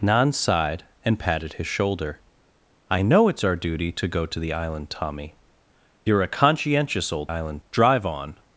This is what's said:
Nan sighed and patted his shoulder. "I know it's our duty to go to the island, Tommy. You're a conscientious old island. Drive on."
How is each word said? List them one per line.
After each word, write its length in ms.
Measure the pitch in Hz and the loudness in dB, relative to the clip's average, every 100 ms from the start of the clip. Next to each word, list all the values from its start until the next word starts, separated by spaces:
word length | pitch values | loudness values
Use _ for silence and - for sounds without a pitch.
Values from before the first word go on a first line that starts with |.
Nan 300 | 101 113 139 | 4 4 2
sighed 520 | 135 - 87 78 80 - _ | 0 0 0 0 -4 -12 _
and 160 | 113 110 | -2 0
patted 340 | - 80 80 | 0 -2 -4
his 140 | - - | -8 -6
shoulder. 540 | - 101 92 76 73 _ _ _ _ _ _ _ | -2 -2 -2 -6 -8 _ _ _ _ _ _ _
"I 120 | 92 | 0
know 240 | 98 180 226 | 4 6 4
it's 160 | - | 2
our 120 | 98 | 0
duty 360 | 87 85 80 85 | 0 -2 -2 -4
to 160 | - 92 | -2 -2
go 180 | 85 | -2
to 140 | 80 82 | -4 -4
the 140 | 82 | -4
island, 360 | 80 82 78 76 | -4 -4 -6 -8
Tommy. 460 | - 80 73 76 - _ _ _ _ _ _ | -6 -6 -6 -12 -16 _ _ _ _ _ _
You're 200 | - 101 | 0 2
a 40 | 92 | 2
conscientious 880 | - 143 156 151 143 143 95 - | 4 4 4 0 0 0 -2 -2
old 180 | 78 73 | -4 -4
island. 360 | 82 80 76 _ | -6 -6 -8 _
Drive 360 | - 117 131 92 | 4 4 4 0
on." 320 | 73 71 85 _ | -4 -8 -12 _